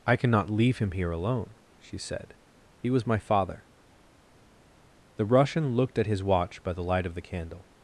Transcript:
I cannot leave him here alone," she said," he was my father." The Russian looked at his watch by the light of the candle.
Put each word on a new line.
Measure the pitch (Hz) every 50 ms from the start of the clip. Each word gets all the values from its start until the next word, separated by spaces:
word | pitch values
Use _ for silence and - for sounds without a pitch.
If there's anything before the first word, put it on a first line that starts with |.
| _
I | - 123
cannot | - - 123 117 104 87 101
leave | 107 104 113 127 120 -
him | 113 98
here | 87 92 90 85
alone," | 82 82 85 110 127 117 90 101 110 _ _ _ _
she | - - - -
said," | 98 - - - - - - - _ _ _ _ _ _ _ _
he | _ - 120
was | 131 131 107
my | 120 113
father." | 104 - - 107 101 95 87 80 - - _ _ _ _ _ _ _ _ _ _ _ _ _ _ _ _ _ _ _ _ _ _ _ _ _ _ - _ _ _
The | - 110
Russian | 101 123 127 143 139 - 165 156 135 117
looked | 120 131 - - 113
at | 107
his | 107 107 95 95
watch | 98 95 90 87 90 - - -
by | 92 87
the | 90 87
light | 90 92 92 90
of | 92 87
the | 90
candle. | - - - 95 95 82 87 90 - _ - _